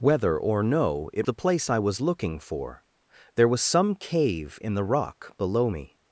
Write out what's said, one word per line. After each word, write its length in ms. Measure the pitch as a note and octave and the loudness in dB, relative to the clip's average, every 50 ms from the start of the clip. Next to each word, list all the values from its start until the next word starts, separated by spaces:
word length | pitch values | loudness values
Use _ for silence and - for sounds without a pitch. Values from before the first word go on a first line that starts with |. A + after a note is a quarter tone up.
Whether 340 | A#2+ C#3 D#3 C#3 G#2 F2+ D#2 | 4 4 4 4 2 2 2
or 280 | - - G#2 G#2+ G#2 G#2+ | 2 0 0 0 2 2
no 480 | A2+ C#3 D#3+ C3+ E2+ D2 D2 D#2 - - | 2 2 2 2 0 0 -2 -6 -4 -4
it 140 | G#2 G#2+ | -2 -2
the 80 | - | -2
place 380 | A#2 - - F3+ F3+ D#3+ - - | -4 -2 0 0 0 0 0 0
I 100 | B2 A2 | 0 2
was 220 | G2+ G2+ G2 G#2+ | 2 0 0 0
looking 360 | C3 F3 F3 - - E2+ D#2+ | -2 -2 -2 -2 -4 -4 -4
for, 460 | D#2 - - E2 C#2+ C2+ B1 A#1+ - _ _ _ _ _ _ _ - - - _ | -6 -8 -8 -8 -6 -6 -8 -12 -16 _ _ _ _ _ _ _ -20 -20 -6 _
there 120 | - A#2 | 4 4
was 140 | A#2 B2 A#2+ | 4 4 0
some 340 | - - - E3+ F#3+ G#3 G3 | 0 2 2 2 2 2 -2
cave 640 | - - - E3 E3+ D3+ A#2+ F2+ D#2+ D2+ C#2+ - - | -4 -6 -4 0 0 2 2 0 -2 -6 -10 -12 -10
in 140 | - A2 G2+ | -6 -4 -2
the 100 | G2+ G2+ | -2 0
rock 540 | F#2+ B2 D3 A#2 - - _ - - - | 0 0 -2 -2 -4 -8 _ -20 -20 -8
below 320 | - G2+ F#2 G2+ A#2 B2 | -4 -4 0 0 0 0
me. 320 | A#2 F#2 D2+ C#2 C2+ _ _ _ _ | 0 -2 -4 -8 -14 _ _ _ _